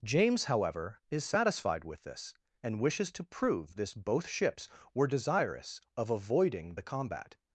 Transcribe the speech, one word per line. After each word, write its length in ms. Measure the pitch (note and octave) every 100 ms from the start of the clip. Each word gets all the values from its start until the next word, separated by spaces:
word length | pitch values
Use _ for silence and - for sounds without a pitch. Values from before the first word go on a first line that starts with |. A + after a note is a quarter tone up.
James, 420 | G#2+ C#3+ A3+ A#3+
however, 540 | - A#2+ F2+ E2 F2 - _
is 120 | D3+
satisfied 600 | - G3+ A3+ - F#2+ E2
with 180 | D#2+ D2+
this, 320 | - C2 - - _ _
and 180 | A#2 G#2+
wishes 300 | C#3 D3+ G3
to 120 | -
prove 520 | F3 - B3+ G#2 D#2
this 200 | F2+ G2+
both 320 | G#2+ G2+ B2+ -
ships 400 | - F#3 - - - -
were 120 | B2+ C#3
desirous 720 | C3+ B2+ F#3 B2 B1+ - - _ -
of 120 | A2
avoiding 680 | A2 G2 C#3 F#3 G2 E2
the 80 | E2+
combat. 540 | - C3+ C3 E2 - - _